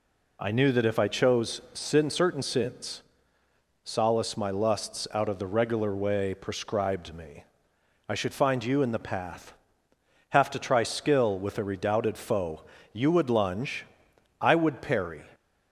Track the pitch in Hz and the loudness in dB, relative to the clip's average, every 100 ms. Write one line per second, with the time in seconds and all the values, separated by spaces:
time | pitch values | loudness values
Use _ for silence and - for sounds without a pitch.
0 | _ _ _ - 98 113 139 123 113 110 | _ _ _ -8 -2 4 4 4 2 2
1 | 101 - 131 123 113 - - - - 147 | 0 4 4 4 0 -6 -14 -14 2 2
2 | 151 - 180 143 - 127 117 - - - | 2 0 0 0 -2 -2 -2 -6 -14 -14
3 | _ _ _ _ _ _ _ _ - - | _ _ _ _ _ _ _ _ -8 0
4 | 110 113 110 - 101 98 110 101 - - | 2 2 -2 -4 -4 0 0 0 -4 -10
5 | - 107 107 92 95 110 117 117 107 98 | -6 -4 -2 -4 -2 0 0 0 -2 -2
6 | 101 101 98 92 - - - 107 95 95 | -2 0 -2 -4 -8 -10 -4 -2 0 -4
7 | 85 82 80 71 _ _ _ _ _ _ | -8 -16 -16 -20 _ _ _ _ _ _
8 | - 107 123 - 135 127 113 143 127 110 | -8 -4 -4 0 0 0 0 0 0 -2
9 | - 101 90 82 - - _ _ _ _ | -4 -6 -6 -14 -18 -20 _ _ _ _
10 | _ _ _ 143 131 131 - 127 110 - | _ _ _ 4 4 -2 2 2 2 -2
11 | - 143 113 95 98 - 101 95 104 110 | 2 4 4 0 -4 -4 -6 -2 0 2
12 | 113 95 - 107 87 78 - - - 104 | 0 -4 -2 -2 -2 -8 -16 -20 -16 -2
13 | 139 175 135 113 95 95 147 - - _ | 2 2 4 2 2 -2 -6 -8 -14 _
14 | _ _ _ _ 120 165 160 131 - 117 | _ _ _ _ 4 4 2 -2 -2 -2
15 | 87 76 - _ _ _ _ | -2 -10 -18 _ _ _ _